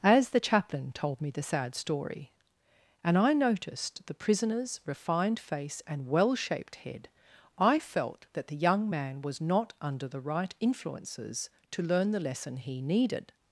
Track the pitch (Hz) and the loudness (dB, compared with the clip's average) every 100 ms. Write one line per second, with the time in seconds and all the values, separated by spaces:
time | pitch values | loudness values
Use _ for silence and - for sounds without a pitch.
0 | 196 247 247 240 - 214 - 143 131 - | 8 6 6 0 4 2 2 -6 -6 -4
1 | 147 135 147 143 143 151 123 - - 147 | -4 -2 -4 -4 -2 -2 -2 -6 -4 -2
2 | - - 139 _ _ _ _ _ _ _ | -4 -10 -12 _ _ _ _ _ _ _
3 | 170 180 240 302 254 208 - - - - | 6 6 6 6 4 2 -2 -8 -8 -10
4 | - 156 - 208 226 226 254 - - 139 | -14 -4 2 4 2 -2 -4 -8 -8 -6
5 | - 170 196 226 - 147 143 - - 147 | -2 0 2 -2 -4 -6 -6 -10 -8 -8
6 | 127 156 220 254 - 156 - - - - | 0 4 4 2 -2 -4 -6 -14 -12 -12
7 | - _ _ - _ - 202 311 - 175 | -16 _ _ -20 _ 2 2 2 0 -4
8 | 123 - - - - 147 170 202 214 160 | -4 -8 -10 -10 -8 0 2 2 0 -2
9 | 135 135 143 135 160 190 233 - 143 135 | -4 -6 -8 -4 0 0 0 -8 -6 -6
10 | 135 135 135 156 185 - 226 254 160 156 | -6 -8 -4 -4 -6 -2 -2 0 -6 -10
11 | - - 110 117 - _ _ - 170 180 | -12 -12 -10 -8 -10 _ _ -6 0 2
12 | 202 208 147 127 139 127 135 127 135 208 | 2 -2 -4 -6 -8 -10 -8 -6 0 2
13 | 247 - - _ _ | 2 -2 -8 _ _